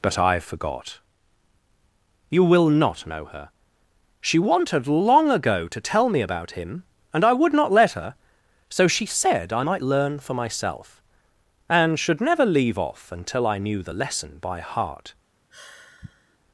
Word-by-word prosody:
But - - -1
I 90 0 +2
forgot. 65 -5 -10 1.3
You 180 +4 +4
will 175 -2 +5
not 150 +1 +1
know 80 -1 -11
her. - - -17 0.7
She 165 - +1
wanted 175 - +1
long 235 - +4
ago 110 - 0
to - - -11
tell 225 +5 +1
me - - 0
about 90 -5 -6
him, 90 - -11 0.3
and 155 +6 +2
I 235 - +6
would 315 +6 +2
not 295 -4 +3
let 225 +3 +6
her, - - -11 0.5
so 185 - +3
she 220 +6 +1
said 360 - 0
I 115 +2 -1
might 185 +6 -3
learn 140 +2 -1
for 130 - -9
myself, 120 -3 -7 0.7
and 165 -2 +3
should 170 +5 -1
never 315 +1 +3
leave 140 - +1
off - - -8
until 90 +8 -4
I 105 -2 -2
knew 100 -1 -5
the 85 -1 -12
lesson - - -6
by - - -8
heart. - - -8
150 Hz, 155 wpm, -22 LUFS, -, 1.3 s, I